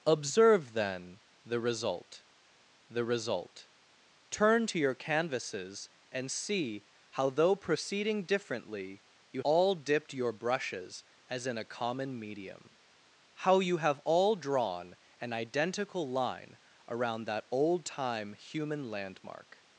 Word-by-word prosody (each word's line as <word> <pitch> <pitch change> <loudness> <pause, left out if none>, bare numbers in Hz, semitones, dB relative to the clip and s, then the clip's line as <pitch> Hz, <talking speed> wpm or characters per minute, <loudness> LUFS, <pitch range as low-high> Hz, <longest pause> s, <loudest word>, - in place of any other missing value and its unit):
Observe, 155 - +6
then, 95 -3 -3 0.3
the 120 +1 -1
result 120 -1 -3 0.7
the 120 +1 -1
result. 120 -1 -3 0.6
Turn 225 +2 +5
to 200 -5 -1
your 135 -4 +3
canvases 125 - -3 0.2
and 130 +1 -5
see 120 - -2 0.2
how, 135 0 +1
though 160 +8 +5
proceeding 200 +4 -1
differently, 110 - -4 0.3
you 130 - -5
all 170 +8 +5
dipped 150 -2 0
your 125 -3 -1
brushes 120 +5 -3 0.2
as 125 +1 -5
in 125 -3 -2
a 110 - -5
common 125 +1 -5
medium; 105 -2 -13 0.6
how 190 0 +5
you 180 -2 +2
have 150 -3 +2
all 185 +7 +5
drawn 95 - -2 0.3
an 120 0 -6
identical 155 - -2
line 130 -1 -3 0.3
around 115 -2 -2
that 110 0 -3
old 160 +6 +2
time 115 -9 -4
human 150 +3 -6
landmark. 100 -3 -11
130 Hz, 120 wpm, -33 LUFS, 115-165 Hz, 0.7 s, Observe